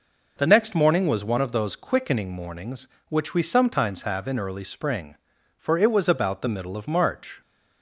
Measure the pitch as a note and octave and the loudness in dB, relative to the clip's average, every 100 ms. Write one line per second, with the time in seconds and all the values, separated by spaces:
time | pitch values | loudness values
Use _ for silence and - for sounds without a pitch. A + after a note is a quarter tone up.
0 | _ _ _ - D3 G#3+ - E3 D#3 E3+ | _ _ _ -4 4 4 4 4 4 4
1 | F3+ A2 G2+ A#2+ C3+ A#2 G#2 - - B3+ | 2 0 0 -2 0 0 -2 -6 -2 -2
2 | B3+ A#2+ F#2 F2+ F2 E2+ G#2 C3 - _ | 0 -2 -2 -6 -8 -8 -10 -10 -14 _
3 | _ D#3 D3+ F3+ E3 B3 B3 C#3+ A2+ G2 | _ -4 0 -2 2 2 2 2 0 -2
4 | G#2+ F#2+ G#2 C3 F#2+ F#2+ F#2+ - D3 A2 | -4 -4 -4 -4 -4 -6 -10 -6 -4 -4
5 | D2+ - _ _ _ _ - E3 A3 G#3 | -6 -18 _ _ _ _ -2 2 4 4
6 | F3+ D#3+ G2+ G2 B2+ G2+ F2+ G#2 B2 E3+ | 2 2 0 0 -2 -4 -4 -8 -2 0
7 | C#3+ - - - _ _ _ _ | 0 -2 -16 -20 _ _ _ _